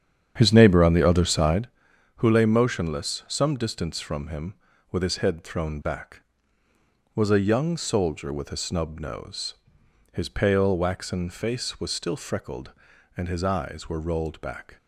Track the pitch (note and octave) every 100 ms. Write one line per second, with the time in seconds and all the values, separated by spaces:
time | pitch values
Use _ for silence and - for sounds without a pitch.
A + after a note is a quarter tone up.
0 | _ _ _ - A2 A2+ A2+ F2 E2+ E2+
1 | D2+ F2 E2+ - D#2 F2 B2 _ _ _
2 | _ - A#2 A2+ A2 A2+ B2 - E2+ D2
3 | - - - - D#3+ C3 A2+ - E2 -
4 | - D2+ D2 D#2 E2 - _ _ _ F#2+
5 | F2+ - G2+ D#2+ - F2+ D#2+ D2+ D#2+ C#2
6 | - - _ _ _ _ _ _ _ _
7 | _ - G#2 G#2 G2 A2+ D#3+ E3+ - A2
8 | F2 D2 C#2+ C#2+ C#2+ - - F2+ D#2 D#2+
9 | C#2+ A1+ G1+ - - - _ _ _ _
10 | _ - E2+ - G#2 G2 G2 F2+ F2+ F#2
11 | - F#2 F2 - A2 B2+ - - E2+ -
12 | - D#3 - G2 - B1+ C2+ _ _ _
13 | _ - F2+ F2+ F#2+ F#2+ C2+ - - D#2+
14 | D#2+ E2 D#2+ - C2+ A#1+ - -